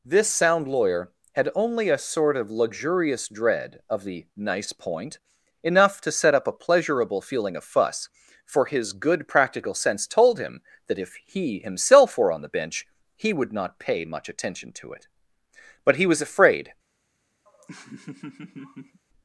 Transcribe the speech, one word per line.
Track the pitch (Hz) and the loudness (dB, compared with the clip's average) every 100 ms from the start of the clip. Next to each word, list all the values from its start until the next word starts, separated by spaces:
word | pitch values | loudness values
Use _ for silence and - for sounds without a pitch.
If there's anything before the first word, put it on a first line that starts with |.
This | 123 185 214 | 2 0 2
sound | - 170 165 135 | 2 2 2 0
lawyer | 135 101 87 90 _ _ | 0 2 0 -4 _ _
had | - 135 | -2 -2
only | 190 233 233 208 | -2 -2 -2 0
a | 139 | 0
sort | - 165 151 | -2 0 0
of | 135 104 | 0 -4
luxurious | 110 117 101 139 180 160 120 - | -2 -2 -2 -4 -2 -2 -4 -8
dread | 104 113 82 60 - _ | -2 0 0 -4 -16 _
of | 107 | -6
the | 98 87 - | -6 -10 -12
"nice | - 104 92 104 | -8 -4 -4 -6
point," | - 98 82 120 - _ _ _ _ | -10 -8 -8 -10 -16 _ _ _ _
enough | 165 180 196 196 | 2 4 4 2
to | 160 | -6
set | - 160 | 2 4
up | 139 - | 4 0
a | - | -6
pleasurable | - 175 160 135 107 98 | 0 2 2 -2 0 -4
feeling | - 131 101 | -4 -4 -4
of | 80 | -6
fuss; | - 139 90 - - _ _ _ | -2 2 2 -2 -14 _ _ _
for | _ 147 | _ 0
his | 127 139 107 | 0 -2 -4
good | 98 143 170 - | -4 -2 -2 2
practical | 151 131 123 104 | 2 2 -2 -8
sense | 92 127 104 - | -2 -2 -2 -2
told | - 247 214 | 4 4 4
him | 80 62 _ - - | -8 -12 _ -20 -6
that | 95 | -6
if | 90 - | -6 -12
he | _ 196 160 95 | _ -6 -4 -6
himself | - 95 - 277 262 - | -8 -6 6 6 6 2
were | 98 | 0
on | 80 | 0
the | 73 | -6
Bench | 87 80 - - _ _ | -6 -6 -10 -14 _ _
he | _ 220 | _ -4
would | 170 110 | -2 -2
not | 104 92 _ | -4 -6 _
pay | - 104 | -4 -4
much | 80 76 - | -4 -10 -12
attention | - 110 87 - | -10 -10 -10 -16
to | - 60 | -18 -18
it. | - _ _ _ _ _ - - _ | -18 _ _ _ _ _ -20 -20 _
But | - 135 | 0 2
he | 185 | 2
was | 151 | 2
afraid | 147 - 175 78 - _ _ _ _ _ _ _ _ _ - - - 135 - 139 147 - 151 139 135 - 131 _ _ _ | 0 4 6 6 -6 _ _ _ _ _ _ _ _ _ -20 -20 -20 -18 -18 -16 -18 -18 -20 -18 -18 -20 -20 _ _ _